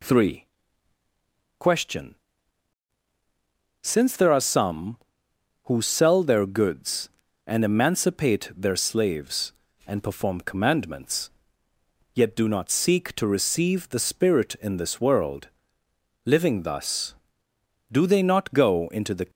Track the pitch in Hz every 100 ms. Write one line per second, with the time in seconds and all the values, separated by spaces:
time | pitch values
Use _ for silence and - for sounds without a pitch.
0 | - 123 95 67 _ _ _ _ _ _
1 | _ _ _ _ _ _ 185 165 - 80
2 | 67 - _ _ _ _ _ _ _ _
3 | _ _ _ _ _ _ _ _ - 214
4 | 254 - 180 139 - 139 98 80 92 117
5 | _ _ _ _ _ _ - 120 - -
6 | 160 185 156 110 98 101 101 69 - -
7 | - _ _ _ - 113 107 107 143 180
8 | 185 - 143 101 - 90 98 92 - 113
9 | 107 78 71 - - _ _ _ - 101
10 | 104 - 104 90 - 95 113 156 87 71
11 | 65 - - _ _ _ _ _ _ _
12 | _ - 113 110 110 101 85 - - 180
13 | - - 107 98 - - 175 190 - 120
14 | - - 185 156 - - 107 92 85 -
15 | 123 127 76 69 - _ _ _ _ _
16 | _ _ - 156 170 104 80 71 - -
17 | - - _ _ _ _ _ _ _ 120
18 | 175 202 185 190 - 131 120 90 82 107
19 | 107 92 -